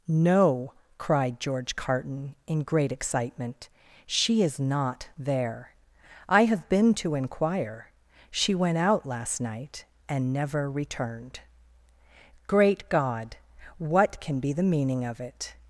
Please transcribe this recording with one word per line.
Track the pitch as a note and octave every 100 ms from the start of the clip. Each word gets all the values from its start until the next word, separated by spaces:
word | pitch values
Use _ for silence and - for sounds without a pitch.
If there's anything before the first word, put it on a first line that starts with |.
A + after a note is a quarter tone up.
| -
"No," | D#3+ E3 F#3+ F#3 B2+ C3 _ _ -
cried | - D3 B2+ A#2+
George | C#3+ C3 B2
Carton, | - - B2+ C#3 C#3 C#3 - -
in | D#3
great | C#3+ D#3+ C#3
excitement, | D#3+ - C3 A#2+ - A#2+ - - _ _ -
"she | - - - A3+
is | E3+ C#3
not | C3+ C#3+ C3 B2 - -
there. | C3+ C3+ A#2+ A2+ B2 _ _ _ - - -
I | G3+
have | A3+ G#3+ -
been | F#3 A#3
to | G#3+ F3
inquire. | C#3+ C3 - D#3+ F#3 A2 A2+ - _ _ _ _
She | - -
went | F#3 F3+ E3
out | F3+ G#3+
last | C#3 A#2+ A2+ -
night, | A#2+ A2 C#3+ - - _ -
and | C#3 B2+
never | C3+ D3 D3 C#3+
returned. | C#3 C#3+ - A#2+ A2+ B2 - - _ _ _ _ _ _ - - - -
Great | G3+ G3+ G3 -
God! | E3 C3 A2+ A2+ - _ - - -
What | D#3 F3+ G#3+ -
can | - C3+
be | C#3
the | C#3+
meaning | F#3 D#3 C3+ B2+
of | B2 A#2
it?" | B2+ _ - -